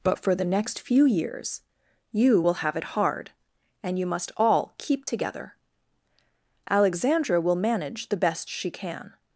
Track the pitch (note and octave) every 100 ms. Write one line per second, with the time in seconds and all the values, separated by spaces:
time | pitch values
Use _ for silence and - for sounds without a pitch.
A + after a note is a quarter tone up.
0 | F#3+ - - F#3 F3+ F#3+ G#3+ - - B3
1 | C#4+ F#3+ - - - - _ _ _ _
2 | _ G#3 C4 G3+ E3+ F3 D#3+ D#3+ - -
3 | E3+ - - _ _ _ _ _ F#3 F#3
4 | F3+ F3 - - A3+ E3+ - - - C#4
5 | - G3+ - - F#3 _ _ _ _ _
6 | _ _ _ _ _ _ - G3+ G3 F3
7 | B3 D#4+ D4+ F3 E3 F3+ G#3 A3+ D3 A3+
8 | - F3+ F3 E3+ - - F3 - F3+ -
9 | - _ _